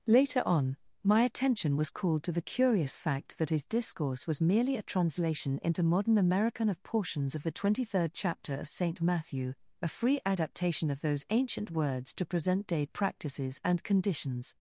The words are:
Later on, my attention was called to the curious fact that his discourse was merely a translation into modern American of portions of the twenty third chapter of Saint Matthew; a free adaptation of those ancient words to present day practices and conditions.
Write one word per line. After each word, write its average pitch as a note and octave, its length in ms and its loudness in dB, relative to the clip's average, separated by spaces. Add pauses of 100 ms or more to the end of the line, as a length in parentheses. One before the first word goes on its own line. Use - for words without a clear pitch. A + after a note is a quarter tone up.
Later B3+ 400 4
on, C3+ 300 2 (260)
my G#3 180 6
attention A#3+ 560 2
was D3+ 140 0
called D#3+ 320 0
to - 80 -2
the E3 100 -2
curious A3 540 0
fact - 420 -4
that D#3+ 140 0
his D#3 140 0
discourse D#3 600 -2
was D#3 160 -2
merely A3+ 340 2
a G#3+ 80 -6
translation D#3+ 800 -2
into F3 200 0
modern G3+ 340 2
American G#3 520 2
of F#3+ 120 -4
portions D3+ 540 -2
of D3 80 -6
the E3 80 -2
twenty G#3 340 0
third E3+ 300 -2
chapter E3 400 -4
of D3+ 140 -6
Saint E3+ 300 -2
Matthew; D#3 540 -2 (260)
a E3+ 80 -4
free C4 380 0
adaptation F3 640 -2
of C#3+ 120 -4
those D3 280 -2
ancient G#3+ 400 -2
words C#3+ 460 -2
to F3 100 -2
present F3+ 400 0
day D3+ 220 0
practices - 760 -4
and F3 180 2
conditions. D#3 720 0 (240)